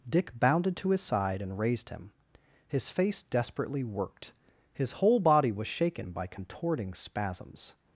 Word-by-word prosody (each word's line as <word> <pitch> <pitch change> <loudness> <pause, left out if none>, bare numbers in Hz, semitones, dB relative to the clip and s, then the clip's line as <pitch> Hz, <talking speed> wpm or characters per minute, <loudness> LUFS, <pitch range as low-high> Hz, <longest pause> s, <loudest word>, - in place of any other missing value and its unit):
Dick 170 +1 +2
bounded 170 +9 +4
to 190 - -2
his 190 0 +3
side 95 - 0
and 95 0 -7
raised 115 +1 0
him. - - -13 0.6
His 140 -3 +1
face 200 +2 +1
desperately 130 +3 -2
worked; 100 -5 -7 0.4
his 135 -2 -1
whole 220 +5 +5
body 150 - +6
was 110 +1 -5
shaken 170 - -2
by 90 +1 -6
contorting 95 - -5
spasms. 90 +2 -3
125 Hz, 150 wpm, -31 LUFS, -, 0.6 s, body